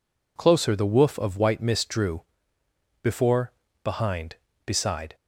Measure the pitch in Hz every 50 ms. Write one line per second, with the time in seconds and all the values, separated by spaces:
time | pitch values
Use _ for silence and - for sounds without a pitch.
0 | _ _ _ _ _ _ _ - - 165 170 156 - - 107 98 104 101 107 120
1 | 147 143 - - 107 104 90 98 107 110 113 - 110 117 113 - - _ - 113
2 | 104 90 82 80 _ _ _ _ _ _ _ _ _ _ _ _ _ _ _ _
3 | - 120 - - 127 120 123 123 123 - _ _ _ _ _ _ _ 107 98 -
4 | 113 104 92 85 80 80 - _ _ _ _ _ _ - 104 - - 107 85 78
5 | 80 82 - _ _